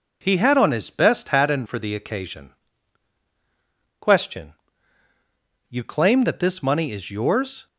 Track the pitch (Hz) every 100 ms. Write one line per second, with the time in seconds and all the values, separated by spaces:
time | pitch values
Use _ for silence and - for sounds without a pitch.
0 | _ _ 190 185 247 285 190 117 - -
1 | 180 - - 139 147 139 117 117 104 104
2 | - 104 92 - 69 _ _ _ _ _
3 | _ _ _ _ _ _ _ _ _ _
4 | - 190 - - 76 _ _ _ _ _
5 | _ _ _ _ _ _ _ 123 117 -
6 | 180 254 214 - 180 180 135 151 156 104
7 | - 101 127 220 269 - -